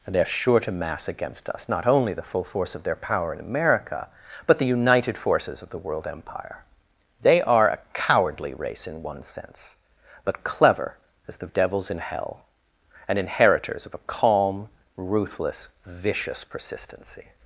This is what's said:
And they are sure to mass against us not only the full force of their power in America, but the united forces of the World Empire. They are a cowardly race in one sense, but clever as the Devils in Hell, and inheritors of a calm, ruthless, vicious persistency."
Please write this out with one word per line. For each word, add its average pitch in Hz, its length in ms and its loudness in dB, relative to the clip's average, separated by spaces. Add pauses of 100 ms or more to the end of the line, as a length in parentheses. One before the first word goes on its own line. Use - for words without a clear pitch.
And 92 100 -6
they 90 40 4
are 85 80 2
sure - 340 2
to 113 100 -6
mass 85 360 -4
against - 420 -8
us - 200 -8
not 90 160 -2
only 123 280 4
the - 100 -6
full 92 200 -4
force 92 320 -4
of 78 80 -12
their 82 120 -2
power 87 380 -2
in 78 60 -10
America, 123 680 0 (400)
but 165 100 6
the 135 80 0
united 123 520 4
forces - 440 0
of - 80 -18
the - 80 -10
World 78 300 -6
Empire. - 560 -12 (580)
They 165 200 6
are 110 280 6
a - 100 0 (140)
cowardly 78 640 2
race - 320 -8
in 80 160 -10
one 73 200 -10
sense, - 520 -16 (500)
but - 200 0
clever 101 500 4 (320)
as - 100 -14
the 90 160 -12
Devils 95 380 0
in 87 80 -4
Hell, - 460 -8 (640)
and 101 100 2
inheritors - 680 2
of - 80 -14
a 80 140 -12
calm, 101 600 2 (280)
ruthless, 92 720 -2 (180)
vicious 90 600 -4
persistency." - 880 -12 (120)